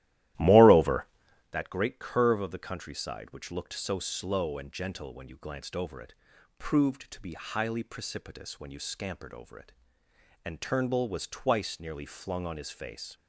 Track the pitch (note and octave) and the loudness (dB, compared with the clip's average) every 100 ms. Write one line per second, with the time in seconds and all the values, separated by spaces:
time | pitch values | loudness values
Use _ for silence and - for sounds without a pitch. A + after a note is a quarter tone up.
0 | _ _ _ - E2 G#2+ A2+ F2 D2 B1+ | _ _ _ 0 10 12 12 12 8 -2
1 | - _ _ _ _ E2 D#2+ F#2 A#2 - | -4 _ _ _ _ -8 -6 -4 -4 -4
2 | - B2 A#2+ G#2+ F#2+ F2 - F2+ - C#2 | -4 2 2 2 -2 -8 -8 -10 -8 -10
3 | - G#1+ G#1+ C#2 - F2 - - - F#2+ | -10 -10 -12 -14 -8 -8 -8 -10 -6 -4
4 | - - F2+ G2 E2 C#2+ C#2+ - F#2 F2+ | -4 -8 -2 -2 -2 -6 -10 -8 -8 -8
5 | C#2+ B1+ C2 - D2+ C#2+ - F2+ F2 C2 | -12 -12 -16 -14 -12 -12 -8 -6 -6 -10
6 | A#1 - _ - _ _ - D3 C#3 C3 | -18 -20 _ -20 _ _ 0 2 2 -2
7 | - - F2 D2+ - G#2+ A2+ A#2 A#2 - | -16 -14 -12 -12 -6 -4 -4 -4 -8 -12
8 | - G#2 - D2+ C#2+ - D2 C#2 - - | -10 -12 -14 -16 -16 -14 -14 -12 -12 -8
9 | G2 E2+ C2 A#1 A#1 G#1+ - _ _ _ | -8 -8 -12 -16 -16 -18 -20 _ _ _
10 | _ _ _ _ F2 E2 - C3+ B2+ B2 | _ _ _ _ -10 -8 -2 -2 0 0
11 | A#2+ F2 - - C3 A2+ F#2+ - E2 D2 | 0 -4 -8 -4 0 0 -2 -10 -10 -10
12 | C#2+ - - F2+ F2 D#2 C#2 - B1+ A1 | -12 -12 -6 -4 -4 -8 -10 -12 -14 -12
13 | - - | -16 -16